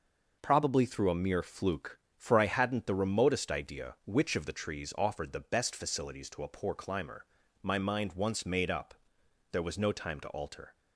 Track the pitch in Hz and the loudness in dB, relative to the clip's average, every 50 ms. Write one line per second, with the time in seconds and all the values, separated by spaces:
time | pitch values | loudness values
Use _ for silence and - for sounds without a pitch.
0 | _ _ _ _ _ _ _ _ - - 143 151 151 143 127 131 123 117 - - | _ _ _ _ _ _ _ _ 2 4 6 6 6 6 4 4 4 4 2 2
1 | 104 92 87 87 92 95 92 87 82 - - - 95 95 82 73 - - - _ | 2 2 4 2 2 2 2 0 0 -4 -6 0 2 2 2 2 -4 -12 -14 _
2 | _ _ _ _ - - 123 107 107 98 - 131 127 120 131 117 - - 98 95 | _ _ _ _ 2 4 6 6 6 4 4 2 2 2 2 -2 0 0 0 2
3 | 98 98 98 110 123 147 - - - - 78 73 73 - 76 67 64 62 - _ | 2 2 4 4 6 4 4 2 -2 -4 -4 -4 -4 -6 -10 -10 -10 -10 -12 _
4 | _ - 98 113 - - - 92 73 76 73 - - - 76 73 71 - - - | _ 0 2 2 2 2 0 -2 -4 -4 -8 -6 -6 -6 -6 -6 -6 -8 -2 0
5 | 98 107 107 - 82 71 - 76 71 _ - 117 123 - - - - - - - | 0 0 0 -4 -8 -6 -6 -8 -4 _ 0 0 0 0 -6 -6 -6 -4 -4 -4
6 | 73 69 67 67 67 - - - 73 73 - - - 101 85 - - - 95 98 | -4 -6 -8 -10 -12 -12 -8 -8 -8 -8 -8 -4 -4 -4 -4 -4 -6 -4 -4 -4
7 | 87 71 - - - _ _ _ _ _ _ _ - 95 98 101 98 101 104 104 | -4 -6 -10 -14 -16 _ _ _ _ _ _ _ -2 0 0 2 2 0 0 0
8 | 104 95 82 87 101 110 110 - - 87 92 92 90 85 87 71 - _ - _ | -2 -4 -2 -2 -2 0 0 -2 -4 0 0 2 2 2 -2 -4 -4 _ -20 _
9 | _ _ _ _ _ _ _ _ _ _ - 90 82 87 87 95 104 104 104 - | _ _ _ _ _ _ _ _ _ _ -2 -2 -2 -2 -2 0 0 0 0 0
10 | - 85 78 69 - - - 73 73 - - - - - _ _ _ _ _ | -4 -6 -6 -6 -8 -8 -6 -6 -8 -8 -10 -16 -16 -18 _ _ _ _ _